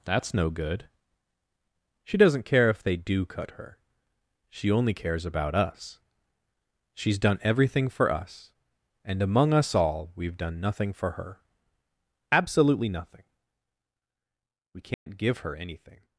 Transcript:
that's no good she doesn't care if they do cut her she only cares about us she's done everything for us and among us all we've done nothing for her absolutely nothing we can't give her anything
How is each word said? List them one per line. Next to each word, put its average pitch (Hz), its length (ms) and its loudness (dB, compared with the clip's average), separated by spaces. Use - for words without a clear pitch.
that's 98 300 -2
no 82 160 2
good 82 400 -6
she - 140 -4
doesn't 151 260 6
care 123 260 4
if 107 120 -2
they 92 160 0
do 92 280 0
cut - 260 -10
her - 280 -18
she - 220 -2
only 113 220 2
cares 82 320 -4
about 78 300 -2
us - 440 -4
she's 101 260 -2
done 101 220 2
everything 131 480 0
for - 220 0
us - 420 -10
and 95 160 -4
among 120 320 4
us 151 200 2
all 80 420 0
we've 87 220 -6
done 82 220 -6
nothing 101 340 -2
for 90 180 -4
her 90 300 -14
absolutely 143 580 2
nothing 82 340 -10
we 92 80 -14
can't - 360 -10
give 120 220 -2
her 73 160 -8
anything 82 440 -14